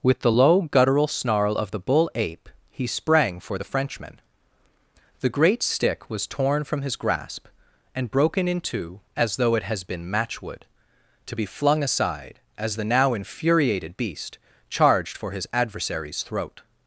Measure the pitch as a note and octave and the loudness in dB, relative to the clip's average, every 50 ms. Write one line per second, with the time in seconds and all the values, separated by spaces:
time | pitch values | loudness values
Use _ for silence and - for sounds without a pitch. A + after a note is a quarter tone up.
0 | - B2+ B2 _ - A#2+ A2+ A#2 B2+ D3 E3+ G3 F3 D3 - C3+ C3 C3+ C3+ C#3+ | 4 4 2 _ 2 4 6 6 6 6 6 4 2 2 4 4 4 6 4 2
1 | D3 D3+ - - - B2+ A2 G#2 G#2 G#2 G#2+ - G#2+ G2 - G2 - - C3 D#3 | 2 0 -2 -4 -2 0 2 2 2 2 0 -2 -2 -4 -6 -6 0 2 4 4
2 | E3+ E3 _ A#2+ G#2+ E2 E2 _ _ - - _ _ _ _ - B2+ A#2 - - | 2 2 _ -2 -2 -2 -4 _ _ -20 -20 _ _ _ _ -6 -4 -4 -4 -4
3 | _ D#3 D#3+ D#3+ C3+ G2+ F2 F2 - - G2+ F#2 - - - C3+ C#3 C#3 - - | _ 4 4 4 4 2 -2 -8 -8 -6 -6 -6 -4 -2 -2 -2 -2 -2 -6 -12
4 | - - - - _ _ _ _ _ _ _ _ _ _ _ _ _ _ _ _ | -14 -16 -16 -20 _ _ _ _ _ _ _ _ _ _ _ _ _ _ _ _
5 | _ _ _ _ - B2+ - C#3 D3+ F3 A#3 A#3 - - - - - G#2+ F2 _ | _ _ _ _ -4 -2 2 4 4 4 4 2 -2 -6 -2 0 0 0 0 _
6 | - _ A2+ G2+ - - - - C3+ C3+ C#3+ D3 D3+ - D3+ C#3+ C3+ C#3 - - | -6 _ -6 -6 -6 -6 -4 -2 0 0 0 0 -2 -2 -4 -4 -2 -4 -6 -2
7 | - A2 F2 D2+ C#2 - - - _ - _ _ _ _ _ _ _ _ _ C3+ | 0 0 0 0 -4 -12 -14 -16 _ -20 _ _ _ _ _ _ _ _ _ -6
8 | B2+ A2+ - C3+ D3 D#3+ - F#3+ F3+ F3+ F3 F3 - - - G#2+ E2+ E2+ F2+ G#2 | -6 0 2 2 2 2 2 0 0 0 -2 -2 -4 -4 -4 -4 -6 -6 -10 -14
9 | _ _ _ - A#2 A2 - - B2 A#2 A#2 A2 F#2 F#2+ A2 F#2 F2 - F#2 E2+ | _ _ _ -2 -2 -2 0 0 2 2 2 2 0 -2 -6 -6 -4 -6 -6 -6
10 | E2+ F2 G2+ G#2+ A2+ - - - - E2 - - - _ _ _ _ _ _ _ | -4 -2 -2 -2 -2 -2 -8 -10 -10 -10 -10 -12 -16 _ _ _ _ _ _ _
11 | _ _ _ _ _ - - G#2 G#2 - - - C#3+ C#3+ D3+ D#3 D3 - - - | _ _ _ _ _ -8 -6 -6 -6 -6 -4 0 2 2 2 2 0 -2 0 0
12 | A2+ F2 D#2 C#2+ C2+ - - _ _ _ _ - A2 A2 G2+ A2 G#2+ G#2+ A#2+ B2+ | 0 -2 -2 -6 -10 -16 -18 _ _ _ _ -6 -6 -4 -4 -4 -2 2 2 4
13 | C3+ C3+ A#2+ G#2 F#2+ - - - D3+ E3 E3+ E3 D3 B2 G#2 F#2 - F2 F2+ - | 4 2 0 -2 -6 -10 -12 -4 0 2 2 4 2 2 0 0 -4 -8 -6 -4
14 | B2 G2+ D2 - - - - _ _ _ _ _ _ _ - - D#3+ C#3 A#2 F#2+ | -4 -4 -4 -8 -12 -12 -14 _ _ _ _ _ _ _ 0 2 4 4 4 2
15 | F2 - - - - F#2+ F#2+ G2 F2+ - - B2 B2 A2+ F#2+ F#2 - - F2+ D#2+ | 0 -4 -8 -8 -8 -6 -6 -6 -8 -4 -2 -2 -2 -2 -4 -8 -6 -4 -4 -6
16 | D#2 D2 - - - - G#2+ G2+ F2 - _ - _ _ _ _ _ | -6 -6 -8 -10 -8 -6 -4 -4 -4 -6 _ -20 _ _ _ _ _